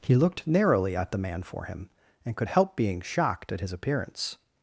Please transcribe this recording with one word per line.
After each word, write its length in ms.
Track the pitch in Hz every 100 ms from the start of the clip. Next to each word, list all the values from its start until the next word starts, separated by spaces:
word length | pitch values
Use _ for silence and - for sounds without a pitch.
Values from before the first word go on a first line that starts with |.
He 140 | -
looked 320 | 127 175 - -
narrowly 480 | 170 208 107 95
at 160 | 90 90
the 60 | 98
man 260 | 95 85
for 220 | 90 -
him, 240 | 87 90 92 _ _ _
and 100 | 120
could 140 | 113 110
help 280 | - 190
being 260 | - 107 87
shocked 500 | - - 143 - -
at 100 | 95
his 120 | 95
appearance. 640 | 90 135 143 - - - - _ _